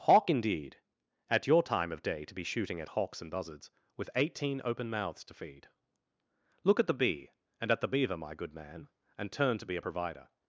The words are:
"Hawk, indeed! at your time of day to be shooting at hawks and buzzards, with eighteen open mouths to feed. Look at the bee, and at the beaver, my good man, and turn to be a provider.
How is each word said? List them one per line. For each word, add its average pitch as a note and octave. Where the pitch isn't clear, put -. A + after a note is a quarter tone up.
"Hawk, F#3+
indeed! G#2
at A2+
your D#3+
time F2+
of D#2
day D#2+
to D2+
be F#2
shooting F#2
at D#2
hawks -
and E2
buzzards, D#2+
with -
eighteen C#3
open A#2
mouths G2+
to -
feed. -
Look G3+
at G#3+
the E3
bee, F#2+
and A#2
at A2+
the G2
beaver, A2+
my D#2
good D#2+
man, D#2
and G#2
turn B2+
to F#2+
be F2+
a E2+
provider. E2